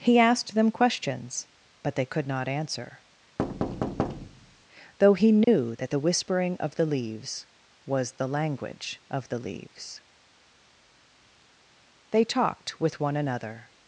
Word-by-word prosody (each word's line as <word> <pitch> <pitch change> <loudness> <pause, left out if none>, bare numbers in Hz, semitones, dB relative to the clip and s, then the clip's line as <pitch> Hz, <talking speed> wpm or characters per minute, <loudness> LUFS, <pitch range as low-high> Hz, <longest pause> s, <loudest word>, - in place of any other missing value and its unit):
He 240 0 +6
asked 235 -1 +5
them 220 0 +5
questions; 135 - 0 0.4
but - - -3
they 130 -2 -1
could 155 +1 -3
not 130 -1 -3
answer, 135 -3 -5 2.0
though 200 0 +9
he 220 +4 +6
knew 215 - +5
that 130 0 -7
the 145 - 0
whispering 180 +3 +1
of 155 0 -4
the 165 - +2
leaves 125 -4 -5 0.4
was 130 -2 -1
the 130 0 -4
language 145 0 -4
of - - -6
the - - -4
leaves - - -11 2.1
they 225 +1 +5
talked 245 -6 -1
with 160 +1 0
one 145 -1 -1
another. 120 -6 -5
150 Hz, 125 wpm, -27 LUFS, 130-210 Hz, 2.1 s, though